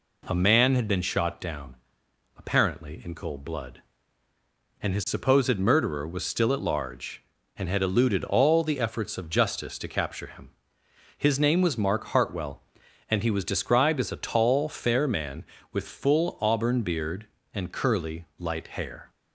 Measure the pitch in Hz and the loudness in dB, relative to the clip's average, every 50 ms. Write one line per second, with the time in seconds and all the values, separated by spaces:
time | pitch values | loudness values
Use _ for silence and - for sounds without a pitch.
0 | _ _ _ _ - - 92 90 92 101 110 117 123 131 131 127 117 101 101 92 | _ _ _ _ -4 0 0 4 6 6 6 6 6 4 4 2 2 2 0 0
1 | 90 - - 98 85 85 - - - 85 78 73 69 69 64 _ _ _ _ _ | 0 0 0 0 0 0 -2 -4 -6 -6 -6 -6 -8 -12 -14 _ _ _ _ _
2 | _ _ _ _ _ _ _ - - - - 135 113 90 76 - 78 73 80 - | _ _ _ _ _ _ _ -16 -8 0 2 2 2 2 0 -4 -10 -10 -10 -8
3 | - 87 82 - - 82 73 67 69 82 80 73 65 64 62 - _ _ _ _ | -8 -8 -8 -4 -4 -6 -6 -6 -6 -6 -6 -6 -6 -10 -14 -18 _ _ _ _
4 | _ _ _ _ _ _ _ _ _ _ _ _ _ _ _ _ - 101 92 101 | _ _ _ _ _ _ _ _ _ _ _ _ _ _ _ _ -2 -2 -2 -2
5 | - - - 107 - 135 135 139 127 - 117 95 95 107 135 156 131 90 76 73 | -2 -2 -4 -2 2 4 4 4 4 2 0 2 2 2 2 2 2 -2 -2 -4
6 | 71 82 85 90 - - - - 113 117 139 139 117 87 76 73 67 64 65 62 | -4 -4 -6 -6 -6 -4 -2 0 0 0 0 0 0 0 0 0 -2 -6 -8 -12
7 | - - - - _ _ _ _ _ _ _ - 98 85 95 98 95 92 92 117 | -12 -14 -14 -16 _ _ _ _ _ _ _ -6 -4 -2 0 0 0 2 4 4
8 | 131 123 104 87 - - - 110 135 151 160 165 156 156 147 - 120 107 - 117 | 4 4 2 0 -2 0 2 4 4 6 4 2 2 0 -2 -2 -2 -2 -2 -4
9 | 104 - - - 87 80 80 117 113 101 - - 76 69 - - - 82 - 101 | -6 -4 -6 -8 -8 -2 2 2 2 2 0 -6 -8 -8 -8 -8 -10 -4 -2 -2
10 | 87 - - - 76 73 - - - - _ _ _ _ _ _ _ _ _ _ | -2 -2 -4 -10 -12 -12 -12 -16 -18 -20 _ _ _ _ _ _ _ _ _ _
11 | _ - _ _ - 147 135 135 147 147 160 180 185 170 120 113 101 98 104 110 | _ -20 _ _ 0 0 2 2 2 2 4 4 2 2 2 2 2 2 2 0
12 | - - - 131 117 - 98 85 78 71 71 - _ _ _ - _ - _ _ | -2 2 2 2 2 2 -2 -6 -6 -6 -8 -12 _ _ _ -20 _ -20 _ _
13 | _ _ 110 104 95 117 101 101 87 - 101 - - - 120 123 139 156 160 135 | _ _ -2 0 2 2 0 0 0 -2 -4 -4 0 2 4 4 4 2 2 0
14 | 107 - 90 76 - - - 117 113 120 131 139 151 151 - - - 120 117 127 | -2 -4 -4 -8 -8 0 2 4 4 4 4 2 0 -2 -8 -2 -2 0 2 2
15 | 151 143 104 80 76 71 69 76 - - - - - _ - 98 92 - - - | 0 0 0 -2 -2 -4 -8 -10 -12 -14 -20 -20 -20 _ -6 -4 -4 -4 -16 -2
16 | - 143 147 160 170 175 - - 107 107 113 107 110 120 123 123 110 90 85 80 | 2 2 4 4 2 -2 -2 0 0 2 2 2 2 0 0 0 0 0 0 0
17 | 78 78 85 101 110 _ _ _ _ _ - 104 92 - - - - 127 113 95 | -2 -2 -4 -6 -8 _ _ _ _ _ -6 -4 -4 -4 -4 -2 0 2 2 2
18 | 78 80 80 85 85 _ _ _ 87 82 82 82 80 - - - 78 65 - - | 0 -4 -6 -8 -10 _ _ _ -4 -4 -4 -4 -6 -8 -6 -6 -6 -6 -8 -14
19 | - - _ _ _ _ | -16 -20 _ _ _ _